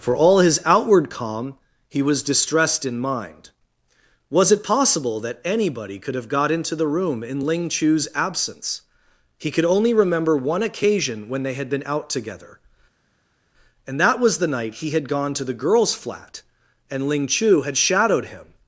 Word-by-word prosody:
For 125 - -1
all 180 +5 +6
his 175 -4 +5
outward 185 - +4
calm, 120 +3 -8 0.3
he 140 - -3
was 140 -1 +1
distressed 155 +2 +3
in 125 -2 -5
mind. 125 -5 -7 0.8
Was 185 +6 +5
it 210 0 +4
possible 165 - +2
that 115 +2 -8
anybody 150 - -3
could 130 +7 -8
have 125 -3 -7
got 145 +4 0
into 165 +1 -2
the 160 -1 -1
room 150 -6 -3
in 135 +3 -6
Ling 165 +2 -2
Chu's 155 0 +1
absence - - -2 0.6
he 155 - -5
could 165 +3 0
only 205 +7 +2
remember 165 -7 +2
one 150 +8 -2
occasion 170 - -1
when 135 0 -5
they 135 -1 -4
had 135 -1 -8
been 140 0 -3
out 150 +1 -5
together, 110 - -8 1.3
and 135 +1 -8
that 200 +7 +3
was 230 -9 +3
the 175 -1 -1
night 115 -6 -5
he 155 +5 -7
had 155 -3 -2
gone 145 0 -3
to 140 -1 -5
the 130 - -5
girl's 215 - +2
flat - - -12 0.5
and 135 0 -4
Ling 145 -1 -1
Chu 175 - +3
had 140 -1 -3
shadowed 195 +9 +3
him. - - -18
150 Hz, 175 wpm, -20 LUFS, 135-175 Hz, 1.3 s, all